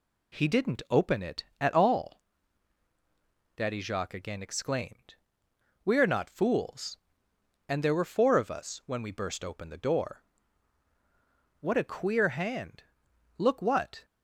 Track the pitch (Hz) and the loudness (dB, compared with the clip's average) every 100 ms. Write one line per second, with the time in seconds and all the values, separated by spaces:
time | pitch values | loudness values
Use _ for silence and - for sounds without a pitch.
0 | _ _ _ - 151 233 262 120 - 123 | _ _ _ -2 2 2 0 -6 2 2
1 | - 120 85 - - _ 139 - 208 254 | 4 -2 -4 -10 -16 _ 2 6 6 4
2 | - - _ _ _ _ _ _ _ _ | -4 -16 _ _ _ _ _ _ _ _
3 | _ _ _ _ _ - 107 104 95 98 | _ _ _ _ _ -4 -4 -4 -4 -4
4 | 90 95 101 101 98 - - 135 98 - | -4 -8 -10 -10 -8 -8 -4 -4 -6 -14
5 | - - _ _ _ _ _ _ - 254 | -20 -20 _ _ _ _ _ _ 0 2
6 | 233 110 87 - 220 180 - - - - | 4 2 -2 0 2 2 -2 -10 -12 -12
7 | _ _ _ _ _ _ - 143 151 156 | _ _ _ _ _ _ -6 0 2 2
8 | 170 - 247 202 107 80 - - - 123 | 0 4 6 6 2 -8 -10 -14 -6 -6
9 | 107 95 98 - 92 - 82 78 131 156 | -6 -4 -6 -4 -8 -10 -14 -6 0 0
10 | - - _ _ _ _ _ _ _ _ | -2 -10 _ _ _ _ _ _ _ _
11 | _ _ _ _ _ _ 151 214 170 - | _ _ _ _ _ _ -2 0 -2 -4
12 | 190 226 196 127 196 247 95 - _ _ | 0 2 2 0 -4 -4 -10 -16 _ _
13 | _ _ _ - 110 - 196 269 - - | _ _ _ 0 0 2 0 0 -2 -12
14 | _ _ | _ _